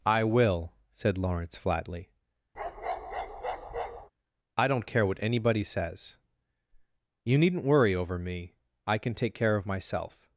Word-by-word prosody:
"I 110 Hz, +1 st, +5 dB
will," 110 Hz, -7 st, +3 dB, 0.2 s
said 95 Hz, -, 0 dB
Lawrence 90 Hz, -3 st, -3 dB
flatly. 90 Hz, +1 st, -3 dB, 2.5 s
"I 130 Hz, -, +5 dB
don't 125 Hz, -5 st, 0 dB
care 115 Hz, -3 st, +3 dB
what 95 Hz, +1 st, -3 dB
anybody 115 Hz, -1 st, +2 dB
says. -, -, -6 dB, 1.1 s
You 130 Hz, +4 st, +5 dB
needn't 175 Hz, -2 st, +4 dB
worry 135 Hz, -9 st, +6 dB
over 90 Hz, 0 st, -2 dB
me. 90 Hz, 0 st, -8 dB, 0.3 s
I 105 Hz, +1 st, +2 dB
can 120 Hz, +1 st, -4 dB
take 115 Hz, +2 st, -2 dB
care 110 Hz, -3 st, +3 dB
of 100 Hz, -, -6 dB
myself." 95 Hz, -2 st, -5 dB
105 Hz, 125 wpm, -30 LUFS, 90-120 Hz, 2.5 s, worry